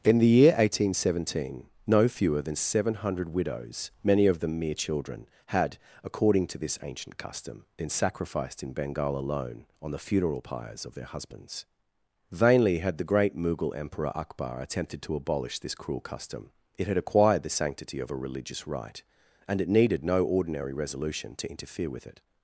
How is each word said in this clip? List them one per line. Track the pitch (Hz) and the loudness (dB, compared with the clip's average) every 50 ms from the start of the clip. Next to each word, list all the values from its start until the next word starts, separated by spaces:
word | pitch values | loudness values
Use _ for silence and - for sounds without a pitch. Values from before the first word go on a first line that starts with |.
| _ | _
In | 107 113 | 6 6
the | 117 113 | 8 8
year | 117 113 123 139 160 - | 8 10 10 10 8 8
eighteen | 110 110 104 - - 104 98 92 | 6 2 2 2 0 0 0 0
seventeen | - - 95 82 85 82 - - 80 67 67 67 62 - - _ _ _ | 0 0 0 0 0 -4 -4 -4 -6 -6 -6 -10 -12 -14 -18 _ _ _
no | 107 110 107 110 123 | 4 6 6 6 4
fewer | - - 101 85 73 73 | 2 2 2 2 2 0
than | 69 78 76 | -2 -4 -6
seven | - - - - 110 101 113 110 | -4 -4 0 0 0 0 0 -2
hundred | - 110 101 92 90 90 82 80 | -2 -4 -4 -2 -2 -4 -2 -2
widows, | 90 85 78 60 60 60 58 60 - - - _ _ | -2 -2 -2 -4 -8 -10 -12 -12 -12 -12 -12 _ _
many | - 101 101 104 101 98 | 2 4 6 6 6 6
of | 87 78 | 4 2
them | 87 80 80 82 | -2 -2 -2 -2
mere | 82 78 76 | -2 -2 -2
children, | - - - 78 73 67 69 62 53 55 _ _ _ _ - | -4 -2 -2 -2 -4 -4 -6 -10 -12 -14 _ _ _ _ -2
had, | - 92 80 71 - _ _ - - - | 0 0 0 0 -4 _ _ -20 -20 -14
according | - - - - 110 107 98 95 90 | -12 -12 -4 2 2 4 4 4 2
to | 82 - - | 0 -4 -8
this | 76 73 - - | -6 -6 -6 -8
ancient | - 71 64 - - - - - | -8 -10 -10 -10 -14 -14 -14 -14
custom, | - - - - - - 57 53 - _ _ | -14 -12 -12 -12 -12 -12 -14 -14 -18 _ _
been | - 80 73 | -8 -8 -6
sacrificed | - - - 92 - - 87 - - 76 67 67 - - | -2 -2 -2 -2 -2 -4 -10 -4 -4 -4 -4 -4 -10 -10
in | - 67 | -10 -8
Bengal | 64 - 71 71 69 73 73 71 71 67 | -6 -6 -6 -4 -4 -2 -2 -2 -2 -2
alone, | 67 69 73 71 65 60 58 57 - _ _ _ | -2 -2 -2 -4 -4 -6 -10 -14 -18 _ _ _
on | 71 76 | -10 -8
the | 73 73 | -8 -8
funeral | - - 104 98 90 82 71 64 | -4 0 2 2 2 2 -2 -4
pyres | - - 69 60 57 53 53 - - | -6 -8 -10 -8 -8 -12 -14 -14 -14
of | 60 - | -12 -12
their | 67 62 - | -12 -12 -10
husbands. | - 73 - _ - 50 50 - - - - _ _ _ _ _ _ _ _ _ _ _ _ _ | -10 -12 -12 _ -16 -18 -16 -16 -16 -16 -16 _ _ _ _ _ _ _ _ _ _ _ _ _
Vainly | - 82 113 120 127 127 117 101 87 80 | 0 4 6 6 8 8 6 4 2 2
had | 87 95 85 | 0 -2 -2
the | 76 87 82 | -4 -2 2
great | 101 104 101 101 - | 4 4 4 2 0
Mughal | 76 85 85 85 78 82 73 - | 0 0 0 0 0 -2 -4 -4
Emperor | 71 76 73 - - 76 71 - | -6 -10 -8 -6 -4 -4 -4 -4
Akbar | 80 78 _ - - 73 62 62 64 | -6 -8 _ -8 -8 -6 -6 -6 -8
attempted | 69 - - 101 85 - - 73 | -8 -6 -4 -6 -4 -6 -8 -12
to | - - 78 | -6 -6 -6
abolish | 73 69 82 78 71 64 64 - | -4 -2 -2 -2 -2 -2 -6 -8
this | - - - - | -10 -8 -10 -10
cruel | - - - 69 62 | -8 -6 -6 -6 -6
custom. | _ - - 60 - - - 58 53 - _ _ _ _ _ | _ -10 -12 -12 -10 -12 -12 -12 -12 -16 _ _ _ _ _
It | - 92 | -6 -4
had | 95 98 | 0 0
acquired | 90 - - - 104 104 107 101 80 | -2 -2 4 6 6 6 8 6 2
the | 69 73 - | 0 -4 -4
sanctity | - 78 73 65 - - - - | -2 -2 -2 -4 -6 -12 -10 -8
of | 69 65 64 | -8 -6 -6
a | 71 65 65 | -6 -6 -6
religious | 67 65 67 64 - 67 - - | -6 -6 -8 -8 -10 -12 -12 -8
rite, | 78 73 65 55 - - - _ _ _ _ _ _ _ _ _ | -8 -8 -8 -8 -10 -16 -18 _ _ _ _ _ _ _ _ _
and | - 101 95 | -4 -2 -2
it | 90 82 | 0 4
needed | 101 110 120 117 92 69 71 | 6 6 6 6 4 0 0
no | 87 92 92 90 | 2 2 2 2
ordinary | - 92 92 87 82 78 71 69 67 67 | 4 2 0 0 0 -4 -4 -4 -6 -4
resolution | 71 76 71 67 67 73 78 78 - - 55 - | -4 -4 -4 -4 -4 -4 -4 -4 -6 -10 -12 -10
to | - - - | -10 -10 -10
interfere | - - - - - - 90 76 | -10 -12 -14 -12 -8 -6 -6 -6
with | 64 60 - | -6 -10 -12
it. | - - - _ _ _ _ | -16 -20 -20 _ _ _ _